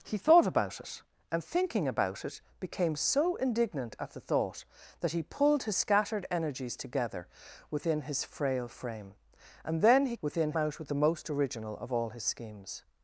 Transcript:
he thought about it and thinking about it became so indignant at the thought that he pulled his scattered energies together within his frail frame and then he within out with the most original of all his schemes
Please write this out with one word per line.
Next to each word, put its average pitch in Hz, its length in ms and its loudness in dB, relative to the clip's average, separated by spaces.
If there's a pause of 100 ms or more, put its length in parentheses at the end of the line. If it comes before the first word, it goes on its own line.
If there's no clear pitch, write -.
he 214 120 -4
thought 311 300 8
about 110 320 2
it - 220 -12 (300)
and 165 120 0
thinking 277 440 0
about 107 380 0
it - 160 -8 (180)
became 170 380 -2
so 330 380 0
indignant 220 640 -2
at 143 120 -6
the - 80 -10
thought 117 460 -2 (340)
that 165 140 -2
he 165 100 -2
pulled 285 400 2
his 202 140 -4
scattered 208 560 0
energies 147 440 -2
together 120 520 -4 (420)
within 151 340 -2
his 135 220 -6
frail 131 420 -2
frame 110 460 -8 (500)
and 160 200 0
then 262 240 6
he 233 120 -4
within 151 360 0
out 156 220 0
with 151 100 -10
the 147 60 0
most 151 340 2
original 131 480 -2
of 120 160 -6
all 117 180 0
his 113 140 -12
schemes 107 600 -8 (180)